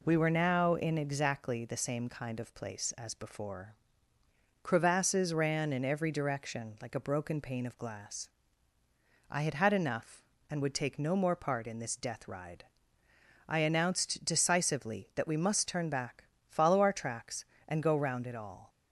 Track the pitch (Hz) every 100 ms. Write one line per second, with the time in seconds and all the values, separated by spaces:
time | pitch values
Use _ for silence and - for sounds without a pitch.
0 | - 165 160 165 175 175 175 170 165 160
1 | 143 143 143 139 - 117 117 - - 120
2 | 120 - 120 113 113 - 104 98 - -
3 | 113 - 113 - 104 92 101 - _ _
4 | _ _ _ _ _ _ - 180 170 180
5 | 185 190 180 160 156 156 156 131 131 147
6 | 160 147 143 139 - - 110 107 123 135
7 | - 147 - 151 127 127 123 - 117 104
8 | 104 - - _ _ _ _ _ _ _
9 | _ _ _ 143 156 143 202 202 156 113
10 | - - _ _ _ 151 139 - 143 -
11 | 147 190 180 175 - 123 113 113 117 -
12 | 127 104 - 95 90 87 - _ _ _
13 | _ _ _ _ - 160 156 160 175 180
14 | - - 151 120 - 180 170 135 110 104
15 | - - 160 156 185 208 - 180 170 139
16 | 120 - _ _ _ - 160 190 202 190
17 | 135 117 - - - _ - 160 156 151
18 | 143 123 123 120 104 87 - _ _